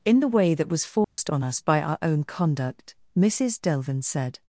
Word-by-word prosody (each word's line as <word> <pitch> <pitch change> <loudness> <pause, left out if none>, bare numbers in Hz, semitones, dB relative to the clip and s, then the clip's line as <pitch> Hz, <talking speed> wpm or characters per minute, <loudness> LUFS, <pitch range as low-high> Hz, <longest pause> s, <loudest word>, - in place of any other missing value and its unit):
"In 235 +5 +6
the 285 0 +3
way 190 -8 +4
that 160 +2 -2
was 165 -3 0
forced 215 -1 -2
on 145 -3 0
us 125 -1 -3
by 155 -1 +3
our 155 -1 -3
own 155 -2 +1
conduct," 145 -5 -3 0.2
Missus 220 +5 +2
Delvin 135 -5 -2
said. 130 -1 -3
160 Hz, 195 wpm, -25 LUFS, 140-205 Hz, 0.2 s, In